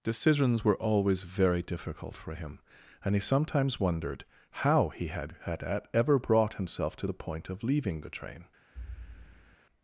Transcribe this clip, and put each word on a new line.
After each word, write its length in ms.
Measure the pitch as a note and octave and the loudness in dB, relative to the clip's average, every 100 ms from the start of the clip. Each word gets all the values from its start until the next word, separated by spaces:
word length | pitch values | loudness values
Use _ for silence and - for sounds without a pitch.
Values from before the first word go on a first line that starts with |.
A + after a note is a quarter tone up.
Decisions 600 | - A2+ D#3+ D3 C3 A#2 | 0 2 4 4 4 4
were 120 | A2 - | 2 2
always 440 | A2 G#2+ G2 F#2 | 2 2 4 0
very 400 | F2+ F#2 F#2 F2 | -2 2 4 4
difficult 540 | - E2+ - - E2 | -2 -6 -6 -8 -10
for 180 | - - | -10 -10
him 300 | D#2+ D2+ C#2+ _ - - - | -8 -8 -12 _ -20 -20 -6
and 100 | G2 | 0
he 60 | G2+ | 2
sometimes 600 | - C3+ D#3 D3 C3+ - | 2 2 2 0 0 0
wondered 440 | F#2+ E2 D#2+ C2+ - _ _ - | 0 0 -4 -6 -12 _ _ -2
how 240 | C#3 D#3 E2+ | 2 4 2
he 200 | - F2 | -2 -4
had 260 | F#2 D2 E2 | -4 -8 -8
had 480 | - E2 E2 G2+ - | -6 -6 -4 -4 0
ever 260 | A#2 C3 C#3 | 0 4 2
brought 360 | - A2+ G#2+ | 4 4 4
himself 400 | - F#2 - D#2 - | -2 -6 -2 -2 -2
to 120 | F#2+ | -6
the 140 | F#2 | -4
point 280 | - E2 - | -6 -6 -6
of 160 | F#2 | -4
leaving 380 | A#2 D3 A#2 D#2+ | 0 0 0 -4
the 80 | B1 | -8
train. 360 | - - A#1 F2 _ _ - - - - - - - - _ _ _ | -12 -12 -14 -18 _ _ -14 -12 -12 -14 -16 -20 -20 -20 _ _ _